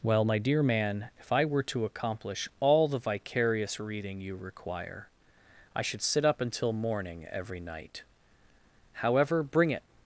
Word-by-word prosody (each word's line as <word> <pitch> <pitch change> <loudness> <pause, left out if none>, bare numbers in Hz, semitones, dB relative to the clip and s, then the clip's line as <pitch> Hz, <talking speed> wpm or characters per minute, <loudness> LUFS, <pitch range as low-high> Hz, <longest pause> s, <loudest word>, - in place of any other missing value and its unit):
Well, 110 -1 +4
my 110 -1 +3
dear 145 +7 +3
man, 105 -4 +1
if - - -21
I 150 - +5
were 145 -2 +1
to 125 -4 -2
accomplish 110 -2 -5
all 150 +3 +7
the 140 -2 -2
vicarious 110 -1 -1
reading 105 -2 -7
you 95 0 -8
require, 95 0 -10 0.7
I - - -1
should - - -3
sit 150 0 +3
up 150 -3 +4
until 120 -1 -1
morning 100 -7 -4
every 90 -1 -7
night. 80 -2 -11 0.9
However, 145 +7 +3
bring 155 +4 +4
it 135 - -4
110 Hz, 155 wpm, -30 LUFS, 100-135 Hz, 0.9 s, all